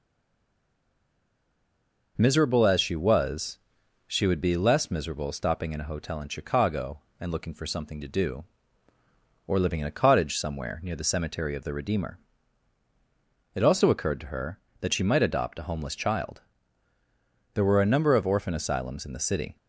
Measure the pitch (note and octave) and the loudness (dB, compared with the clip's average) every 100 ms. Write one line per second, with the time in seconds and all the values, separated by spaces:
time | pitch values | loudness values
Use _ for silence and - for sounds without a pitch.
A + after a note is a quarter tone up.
0 | _ _ _ _ _ _ _ _ _ _ | _ _ _ _ _ _ _ _ _ _
1 | _ _ _ _ _ _ _ _ _ _ | _ _ _ _ _ _ _ _ _ _
2 | _ - A#2+ C#3 C#3+ A#2+ G#2+ F#2 - E2 | _ 4 4 6 4 6 6 4 0 0
3 | F#2 G2+ C2+ D2+ - - _ _ _ _ | 4 4 2 -4 -8 -12 _ _ _ _
4 | _ - G2 E2+ F2+ F2 G2+ D3 - E2+ | _ 0 2 2 2 2 4 2 0 -4
5 | D2 D2 C#2+ - F2 E2 E2 D2+ D2+ D2+ | -4 -6 -6 -2 -2 -2 -4 -6 -6 -8
6 | - D#2 C#2+ - - C3 G2+ D2 C2 D2+ | -6 -8 -8 -10 -2 2 2 0 -6 -10
7 | _ _ F2+ E2 - D2+ D#2 E2 D2+ D#2 | _ _ -6 -4 -6 -10 -8 -8 -8 -10
8 | C#2+ F#2+ E2 C2 - _ _ _ _ _ | -4 -2 -2 -4 -14 _ _ _ _ _
9 | _ _ _ _ - F#2+ F2+ E2 D2 - | _ _ _ _ -2 0 2 0 -4 2
10 | C3+ B2 D2+ - D#2 C#2 A#1+ B1+ F2+ D#2 | 4 4 2 -4 -6 -6 -8 -8 -8 -6
11 | E2 F#2 E2 - D#2 C#2+ D2 D2 D2 G#2+ | -2 -2 -4 -4 -4 -4 -6 -6 -2 -2
12 | E2 - _ _ _ _ _ _ _ _ | -2 -10 _ _ _ _ _ _ _ _
13 | _ _ _ _ _ - A#2+ G#3 F3+ A2 | _ _ _ _ _ 2 2 4 4 2
14 | D#2+ C#2+ C#2+ C#2 C#2 - _ _ F#2 - | -2 -4 -6 -6 -6 -10 _ _ -4 0
15 | F#2+ D3 G2+ C#2+ B1 - D#2+ D#2+ C#2+ - | 2 2 2 0 -4 -6 -8 -6 -6 -4
16 | G#2+ G#2+ - - _ _ _ _ _ _ | -2 -2 -6 -12 _ _ _ _ _ _
17 | _ _ _ _ _ - G2 G2+ G2 C3+ | _ _ _ _ _ 0 4 4 4 2
18 | D#3 B2 F#2+ G2+ - D#2+ - C2+ B1+ C#2+ | 4 2 2 0 0 -4 -2 -4 -4 -10
19 | C#2+ B1+ - F#2 G1+ - | -10 -8 -4 -4 -4 -10